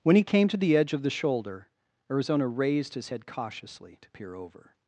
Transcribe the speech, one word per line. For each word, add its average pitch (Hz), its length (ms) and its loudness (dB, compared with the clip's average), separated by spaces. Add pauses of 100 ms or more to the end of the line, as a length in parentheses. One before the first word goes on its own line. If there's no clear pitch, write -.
When 165 120 8
he 208 80 8
came 202 240 4
to 202 100 -2
the 185 180 2
edge 151 180 2
of 139 100 -4
the 139 80 0
shoulder, 104 560 -4 (420)
Arizona 139 380 0
raised 135 480 -2
his 123 140 -10
head 120 200 -10
cautiously 104 760 -12
to - 100 -20
peer 95 220 -16
over. 87 400 -18 (160)